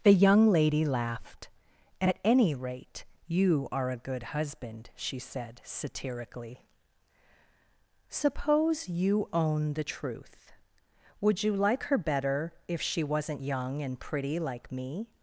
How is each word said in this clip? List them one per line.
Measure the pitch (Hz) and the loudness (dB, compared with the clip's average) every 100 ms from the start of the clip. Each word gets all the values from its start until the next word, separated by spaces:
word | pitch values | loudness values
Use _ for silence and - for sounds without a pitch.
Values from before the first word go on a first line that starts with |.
The | 202 | 8
young | 196 196 208 220 | 8 8 8 6
lady | 175 156 151 | 6 4 2
laughed. | 156 127 117 117 - - - - _ _ _ _ | 0 0 -2 -6 -10 -16 -20 -20 _ _ _ _
"At | 185 - | -2 0
any | 208 262 190 | 2 4 4
rate, | 131 127 127 - - - - - | 0 -6 -8 -12 -16 -16 -20 -2
you | 170 190 151 135 | 2 4 4 2
are | 135 127 | -2 -2
a | 123 | -4
good | 135 127 | -6 -8
husband," | - 151 151 - 117 110 113 | -4 -4 -4 -6 -12 -12 -16
she | - - 127 | -10 -8 -8
said, | - 131 117 120 | -8 -10 -10 -14
satirically. | - - 127 - 135 120 117 127 117 123 _ _ _ _ _ _ _ _ _ _ _ _ _ _ _ | -14 -10 -8 -6 -8 -8 -10 -10 -12 -14 _ _ _ _ _ _ _ _ _ _ _ _ _ _ _
"Suppose | - 294 - - 302 320 311 - | -2 -2 0 2 2 2 0 -4
you | 170 185 208 - | 0 2 2 0
own | 170 160 151 151 | 0 0 0 -2
the | 147 | -4
truth: | 151 - 139 107 - - - - _ _ _ _ _ _ | -6 -6 -6 -8 -14 -20 -20 -20 _ _ _ _ _ _
would | 208 208 | 0 2
you | 214 | 0
like | 196 202 254 | 0 0 0
her | - 262 | 0 0
better | 160 143 135 139 165 - - | 2 0 0 -2 -4 -10 -6
if | 170 | -4
she | - - | -2 -4
wasn't | 147 151 147 147 | 0 -2 -2 -6
young | 135 131 127 139 | -4 -2 -2 -4
and | 139 127 | -4 -6
pretty | - 147 139 165 | -6 -4 -2 -2
like | 151 123 - | -4 -6 -8
me | 131 131 160 233 _ | -8 -6 -8 -10 _